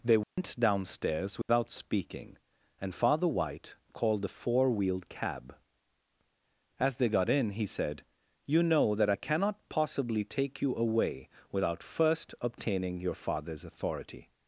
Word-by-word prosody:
They 115 -1 +6
went 140 +12 -2
downstairs 95 -4 +1
without 120 0 +2
speaking, - - -3 0.4
and 95 -2 -5
Father 155 - +3
White 165 - -3 0.2
called 110 -3 +1
a - - -3
four 125 +2 +2
wheeled 95 -4 -1
cab. 65 +2 -6 1.2
As 135 -1 +2
they 125 -2 +2
got 95 -4 +2
in 130 -7 +3
he 105 +1 -2
said: 75 -6 -2 0.4
'You 160 +4 +5
know 155 -10 +4
that 105 -1 +3
I 100 - +4
cannot 195 - -1
possibly 140 -8 0
take 135 +6 -3
you 140 - +2
away 115 - 0 0.2
without 95 -4 -1
first 160 0 +1
obtaining 95 -7 -2
your 90 0 -2
father's 75 0 -4
authority.' - - -6
110 Hz, 140 wpm, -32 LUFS, 95-135 Hz, 1.2 s, They